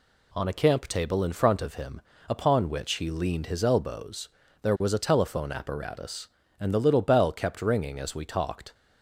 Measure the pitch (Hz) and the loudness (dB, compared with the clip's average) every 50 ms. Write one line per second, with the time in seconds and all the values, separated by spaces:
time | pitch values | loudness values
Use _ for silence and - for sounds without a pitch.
0 | _ _ _ _ _ _ - 98 95 92 92 - - 151 143 131 - - - 87 | _ _ _ _ _ _ -6 -4 -2 -2 -2 2 4 4 4 4 -2 -4 -4 -4
1 | 85 73 92 98 95 87 87 - - 117 104 90 92 82 - - 67 67 67 - | -2 0 0 0 0 0 0 4 4 4 4 2 -2 -6 -8 -10 -10 -10 -10 -14
2 | _ _ _ _ - - 120 - - 151 139 131 95 78 73 71 64 - - - | _ _ _ _ -6 -6 -6 0 2 4 4 4 2 0 -2 -4 -4 -4 -4 -4
3 | 85 82 80 80 90 92 87 82 80 - 87 85 104 120 127 - 73 67 60 53 | -2 -4 -2 -2 -2 -2 -2 -2 -4 -4 -2 0 2 2 2 2 2 -2 -10 -10
4 | - - - - - - _ _ _ _ _ _ - 107 104 - 98 101 104 107 | -12 -12 -14 -14 -14 -16 _ _ _ _ _ _ 0 0 2 2 2 0 0 0
5 | - - 160 127 92 - - 78 73 71 - - - - 73 73 - - - - | 2 2 4 4 4 2 -2 -6 -6 -4 -6 -8 -6 -8 -8 -8 -8 -10 -10 -12
6 | - - - - - _ _ _ _ _ _ _ 101 101 98 110 120 151 147 123 | -12 -12 -12 -12 -14 _ _ _ _ _ _ _ -2 0 2 4 4 4 4 4
7 | 98 - 131 127 98 80 - - - 87 - - 92 104 120 110 78 71 69 69 | 4 6 6 6 6 4 0 -2 -4 -4 -4 -2 0 0 0 0 -2 -4 -6 -6
8 | 67 - - 80 78 - - 95 78 - - - - - _ _ _ _ _ _ | -8 -6 -6 -8 -10 -4 -2 -2 -2 -2 -6 -12 -16 -20 _ _ _ _ _ _